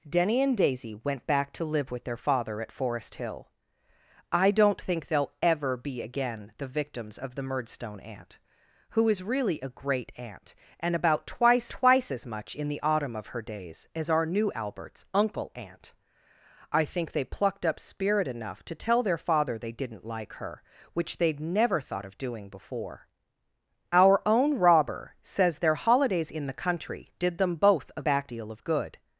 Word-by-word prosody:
Denny 175 Hz, -, +3 dB
and 270 Hz, -3 st, +2 dB
Daisy 125 Hz, -, +1 dB
went 135 Hz, +4 st, -5 dB
back 140 Hz, -2 st, +1 dB
to 165 Hz, -, -1 dB
live 150 Hz, -4 st, -2 dB
with 125 Hz, -1 st, -7 dB
their 120 Hz, -1 st, -4 dB
father 120 Hz, -5 st, 0 dB
at 115 Hz, -, -7 dB
Forest 120 Hz, -4 st, -3 dB
Hill. -, -, -8 dB, 0.8 s
I 185 Hz, +3 st, +5 dB
don't 205 Hz, 0 st, +4 dB
think 170 Hz, -4 st, -3 dB
they'll 145 Hz, -2 st, 0 dB
ever 150 Hz, -6 st, +2 dB
be 125 Hz, 0 st, -6 dB
again 115 Hz, -4 st, -5 dB
the 140 Hz, -, -6 dB
victims 130 Hz, -6 st, -5 dB
of 130 Hz, -1 st, -9 dB
the 135 Hz, -, -5 dB
Murdstone 120 Hz, -5 st, -5 dB
aunt 105 Hz, 0 st, -13 dB, 0.6 s
who 225 Hz, 0 st, +4 dB
is 205 Hz, -4 st, +2 dB
really 235 Hz, -, 0 dB
a 135 Hz, -, -6 dB
great 130 Hz, -1 st, -3 dB
aunt 120 Hz, -5 st, -11 dB, 0.2 s
and 170 Hz, 0 st, 0 dB
about 160 Hz, -2 st, +2 dB
twice 240 Hz, 0 st, +4 dB
twice 255 Hz, -, +5 dB
as 125 Hz, -2 st, -3 dB
much 110 Hz, +1 st, -6 dB
in 150 Hz, 0 st, -4 dB
the 145 Hz, 0 st, -4 dB
autumn 150 Hz, -5 st, +1 dB
of 110 Hz, -1 st, -8 dB
her 120 Hz, -, -6 dB
days 100 Hz, -7 st, -9 dB
as 160 Hz, 0 st, -1 dB
our 160 Hz, 0 st, +3 dB
new 205 Hz, +5 st, +1 dB
Albert's 105 Hz, -3 st, -6 dB
uncle 210 Hz, +1 st, +1 dB
aunt. -, -, -11 dB, 0.8 s
I 160 Hz, -, +4 dB
think 165 Hz, 0 st, -4 dB
they -, -, 0 dB
plucked 195 Hz, +6 st, -1 dB
up 160 Hz, -, +1 dB
spirit 200 Hz, 0 st, 0 dB
enough 115 Hz, -5 st, -7 dB
to 165 Hz, -, -5 dB
tell 235 Hz, +7 st, +2 dB
their 175 Hz, -5 st, +1 dB
father 150 Hz, -8 st, +1 dB
they 115 Hz, +1 st, -7 dB
didn't 115 Hz, -5 st, -8 dB
like 110 Hz, -2 st, -7 dB
her -, -, -9 dB, 0.3 s
which 170 Hz, 0 st, -1 dB
they'd 160 Hz, -4 st, +1 dB
never 180 Hz, +3 st, +2 dB
thought 95 Hz, -6 st, -7 dB
of 95 Hz, 0 st, -18 dB
doing 115 Hz, -6 st, -6 dB
before. 95 Hz, -1 st, -10 dB, 0.8 s
Our 190 Hz, +2 st, +8 dB
own 260 Hz, +7 st, +4 dB
robber 170 Hz, -6 st, +4 dB
says 175 Hz, -5 st, +3 dB
their 155 Hz, -2 st, +3 dB
holidays 230 Hz, -, +3 dB
in 150 Hz, -3 st, -5 dB
the 135 Hz, -, -5 dB
country 175 Hz, +5 st, -4 dB
did 180 Hz, -1 st, 0 dB
them 180 Hz, -3 st, +1 dB
both 200 Hz, -3 st, +4 dB
a -, -, -7 dB
back 140 Hz, -3 st, +1 dB
deal 115 Hz, -2 st, -8 dB
of 110 Hz, 0 st, -13 dB
good. 160 Hz, -2 st, -2 dB
150 Hz, 185 wpm, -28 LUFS, 120-180 Hz, 0.8 s, Our